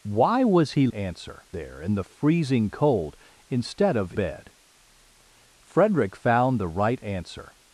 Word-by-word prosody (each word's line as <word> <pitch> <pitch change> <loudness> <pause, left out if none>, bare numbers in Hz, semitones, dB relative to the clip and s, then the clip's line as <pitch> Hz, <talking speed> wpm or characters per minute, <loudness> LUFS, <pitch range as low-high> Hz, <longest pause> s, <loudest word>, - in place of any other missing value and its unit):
Why 205 - +2
was 175 - +4
he 140 -3 +3
answer 95 -6 -10
there - - -12
in 105 - -2
the 95 -2 -4
freezing 135 - 0
cold 145 - 0 0.3
instead 135 - 0
of 95 -4 -3
bed? - - -6 1.1
Frederick 200 - +2
found 125 0 +2
the 95 - -3
right 105 +9 -1
answer. 100 -5 -10
120 Hz, 130 wpm, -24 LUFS, 100-150 Hz, 1.1 s, was